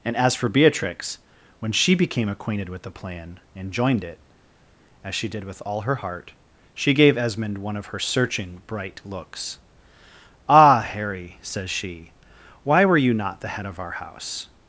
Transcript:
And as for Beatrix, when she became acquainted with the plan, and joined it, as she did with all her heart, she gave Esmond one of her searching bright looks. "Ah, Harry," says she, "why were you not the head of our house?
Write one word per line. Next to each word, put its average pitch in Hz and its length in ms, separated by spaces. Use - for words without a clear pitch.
And 117 140
as 123 180
for 123 140
Beatrix, 113 680
when 110 120
she 180 220
became 160 360
acquainted 101 400
with 90 160
the 92 80
plan, 85 480
and 95 160
joined 120 320
it, 85 160
as 95 120
she - 140
did 101 160
with 98 200
all 104 180
her 127 140
heart, 87 380
she - 180
gave 143 260
Esmond 107 400
one 104 180
of 104 100
her 98 120
searching 92 680
bright 98 400
looks. - 500
"Ah, 143 360
Harry," 98 580
says 95 300
she, 85 400
"why 156 220
were 185 140
you 127 160
not 104 260
the - 160
head 104 80
of 92 140
our 87 140
house? - 560